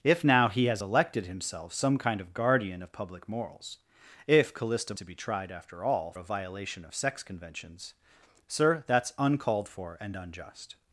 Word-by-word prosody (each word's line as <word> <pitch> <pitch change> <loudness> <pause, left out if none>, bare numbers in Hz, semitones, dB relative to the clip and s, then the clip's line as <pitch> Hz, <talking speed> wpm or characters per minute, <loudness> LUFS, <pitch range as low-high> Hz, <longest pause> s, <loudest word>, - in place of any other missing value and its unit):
If 170 0 +5
now 125 -4 +8
he 125 +3 +2
has 115 -4 +1
elected 115 - +1
himself 85 -2 -8
some 135 0 +2
kind 115 -6 -1
of 90 -1 -17
guardian 115 -7 +2
of 90 - -15
public 90 -1 -11
morals, 115 +2 -8 0.5
if 150 0 +7
Callista 115 -2 -3
To 100 -1 -10
be 90 -1 -16
tried 95 +1 -5
after 85 -3 -13
all 85 +1 0
a 90 - -11
violation 95 -1 -7
of - - -19
sex 135 0 -2
conventions" 85 -1 -13 0.5
"Sir, 155 -1 +3
that's 125 0 +2
uncalled 130 -7 +1
for 85 -4 -12
and 100 -2 -9
unjust. 90 -2 -13
100 Hz, 170 wpm, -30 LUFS, 90-125 Hz, 0.5 s, now